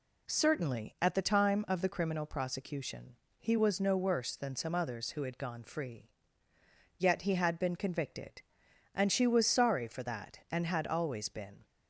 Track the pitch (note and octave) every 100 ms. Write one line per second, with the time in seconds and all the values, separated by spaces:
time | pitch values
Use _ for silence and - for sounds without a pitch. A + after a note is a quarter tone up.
0 | _ _ - - D#4 D4+ D#3+ A#2+ G#2+ _
1 | F3+ G3 - G#3 G3+ G3+ - F#3 F#3 -
2 | E3 D#3 D3+ C#3+ C3 - - C#3 - A#2+
3 | A#2+ - _ _ - A3+ G#3+ F#3+ G3 F#3+
4 | F#3+ D3+ B2 - C#3 C3 D#3+ F3 D3+ A#2
5 | - - C3 B2 B2+ A#2+ A2+ - C3 A#2
6 | - _ _ _ _ _ _ _ _ _
7 | F3+ E3+ F#3+ F3+ F3 E3+ F3+ F3 G3 F3
8 | D#3 - - - _ _ _ _ _ -
9 | G3+ - B3 A#3 A3+ - A#3+ D#3 A#2 -
10 | B2 A2 G2 - _ E3+ E3+ F3 D3+ E3
11 | E3 A2+ - G#2+ G2 G2+ - _